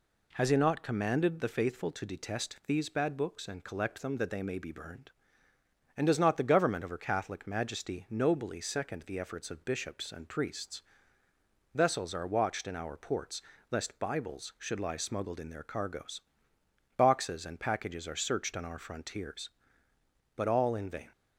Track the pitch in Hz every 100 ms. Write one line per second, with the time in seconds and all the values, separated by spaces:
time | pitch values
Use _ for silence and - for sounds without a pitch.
0 | _ _ _ - 127 139 151 165 - 110
1 | 104 135 175 165 120 - 120 - 85 -
2 | 101 92 - 107 - - - 147 147 147
3 | 151 135 160 - - 92 - 98 107 -
4 | 135 135 101 101 95 92 87 76 82 101
5 | - _ _ _ _ _ _ _ _ -
6 | 151 151 170 151 127 165 165 92 90 87
7 | - 95 - 98 - 104 117 104 - 90
8 | - 110 135 160 107 85 - 143 135 87
9 | - 95 90 85 - 85 - 123 - -
10 | - 82 80 - 131 - - - _ _
11 | _ _ _ _ _ _ _ 147 165 -
12 | 90 90 90 107 104 - 101 87 82 71
13 | - 120 - - - - _ 113 - -
14 | 101 151 101 69 - _ - 98 92 80
15 | - 104 92 87 80 78 - 110 101 80
16 | - - _ _ _ _ _ _ _ -
17 | 127 127 - 82 85 85 123 107 92 85
18 | 82 76 - 120 - 92 85 85 - 80
19 | - 107 82 - - _ _ _ _ _
20 | _ _ _ - 104 120 123 113 98 85
21 | - _ _